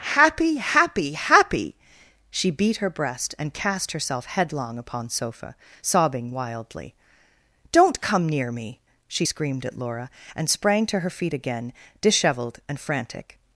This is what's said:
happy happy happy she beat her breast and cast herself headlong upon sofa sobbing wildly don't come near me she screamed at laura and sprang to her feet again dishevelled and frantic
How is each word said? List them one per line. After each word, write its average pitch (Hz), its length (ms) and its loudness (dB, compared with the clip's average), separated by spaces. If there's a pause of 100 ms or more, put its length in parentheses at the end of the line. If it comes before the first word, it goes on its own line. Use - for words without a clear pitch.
happy 311 560 4
happy 208 560 2
happy 156 640 4 (540)
she - 220 0
beat 208 260 2
her 196 120 -2
breast 131 480 -6
and 151 160 -6
cast - 380 -4
herself 139 340 -4
headlong 143 520 -4
upon 120 320 -8
sofa - 460 -8 (260)
sobbing 131 500 0
wildly 117 680 -10 (760)
don't 349 300 6
come 175 280 0
near 135 220 -2
me 113 300 -10 (260)
she - 180 -2
screamed 135 420 -4
at - 140 -8
laura 120 320 -8 (240)
and 156 160 -2
sprang 214 360 2
to 196 140 -2
her 175 100 -4
feet 170 220 -4
again 120 400 -6 (280)
dishevelled 135 580 2 (100)
and 143 100 -6
frantic - 600 -8 (160)